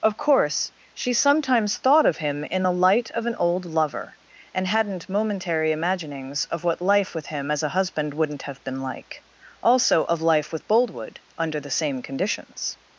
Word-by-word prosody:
Of 215 -1 +2
course, 155 - +2 0.2
she 250 - -1
sometimes 260 -5 +3
thought 295 +4 +5
of 155 - +2
him 145 -2 -3
in 185 +3 -2
the 185 -1 +2
light 185 +6 +3
of 230 0 -3
an 235 - -1
old 175 +1 0
lover, 160 -3 -2 0.4
and 185 0 -1
hadn't 200 -3 -1
momentary 185 -6 0
imaginings 150 -5 -3
of 165 0 -5
what 170 -1 0
life 200 +1 +2
with 160 -3 -5
him 145 -1 -4
as 150 - 0
a 150 - 0
husband 155 -6 -1
wouldn't 150 -2 -2
have 135 -1 -9
been 135 0 -5
like; 135 -1 -8 0.4
also 240 -8 +4
of 170 -1 -1
life 160 -1 +2
with 160 - -5
Boldwood 215 - 0 0.2
under 160 -2 -2
the 145 0 -10
same 135 -3 -1
conditions. 180 - -4
170 Hz, 180 wpm, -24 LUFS, 150-205 Hz, 0.4 s, thought